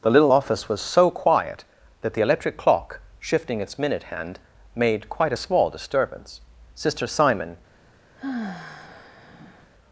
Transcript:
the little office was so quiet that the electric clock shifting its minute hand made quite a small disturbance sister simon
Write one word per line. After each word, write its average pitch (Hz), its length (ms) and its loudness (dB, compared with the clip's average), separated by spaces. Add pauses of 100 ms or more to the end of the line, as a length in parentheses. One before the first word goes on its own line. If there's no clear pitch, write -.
the 113 80 2
little 139 240 8
office 131 380 2
was 104 120 -2
so 180 300 4
quiet 147 540 0 (360)
that 110 120 -4
the 113 80 -2
electric 147 360 0
clock - 440 0 (180)
shifting 135 400 -2
its - 200 -8
minute 139 240 -4
hand 85 360 -10 (360)
made 113 340 0
quite 156 240 -2
a 123 40 0
small 123 360 0
disturbance - 720 -6 (340)
sister - 320 -4
simon 95 500 0 (2250)